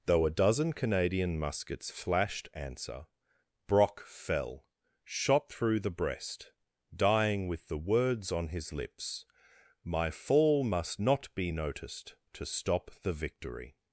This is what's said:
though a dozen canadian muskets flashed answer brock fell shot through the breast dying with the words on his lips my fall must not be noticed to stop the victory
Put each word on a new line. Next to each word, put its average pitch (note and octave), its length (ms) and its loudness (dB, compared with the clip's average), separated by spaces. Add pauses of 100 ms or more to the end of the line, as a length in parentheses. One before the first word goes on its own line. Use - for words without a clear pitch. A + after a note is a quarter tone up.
though E2 200 4
a D#2 60 2
dozen A2+ 420 2
canadian F#2 640 0
muskets - 540 -6
flashed - 600 -2
answer C2+ 520 -10 (640)
brock G2+ 340 6
fell C2+ 680 -6 (340)
shot - 480 0
through A2 300 0
the F#2+ 100 -2
breast - 600 -4 (440)
dying G#2 520 2
with F2 200 -4
the D#2+ 100 -4
words A2 540 0
on E2+ 160 0
his E2 260 -6
lips - 520 -8 (580)
my E2 260 0
fall D3 540 4
must F#2+ 360 -2
not B2+ 360 0
be F2 160 -2
noticed D#2 680 -6 (180)
to - 120 -10
stop - 460 -2 (100)
the F#2 120 -2
victory C2 600 -8 (180)